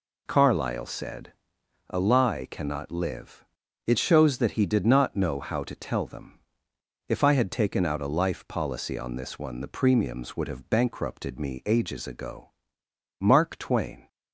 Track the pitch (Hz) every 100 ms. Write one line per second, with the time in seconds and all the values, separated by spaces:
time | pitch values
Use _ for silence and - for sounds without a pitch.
0 | _ _ - 139 139 90 64 60 60 -
1 | - 60 - _ _ _ _ _ _ 92
2 | 98 127 127 76 65 - 73 71 - 85
3 | 80 60 58 - _ _ _ _ - 117
4 | - 156 156 127 110 - 95 107 98 135
5 | 139 101 90 71 - 78 71 78 - 113
6 | 76 55 53 - _ _ _ _ _ _
7 | _ 110 143 139 101 - 104 - 85 76
8 | 71 78 95 90 - 90 73 62 - 62
9 | 60 62 65 - 71 62 64 - 127 127
10 | 69 60 62 - 76 67 - 110 123 -
11 | 65 - 73 65 71 64 - 117 98 64
12 | - 60 62 55 - _ _ _ _ _
13 | _ _ 101 139 165 - - 120 65 57
14 | - _ _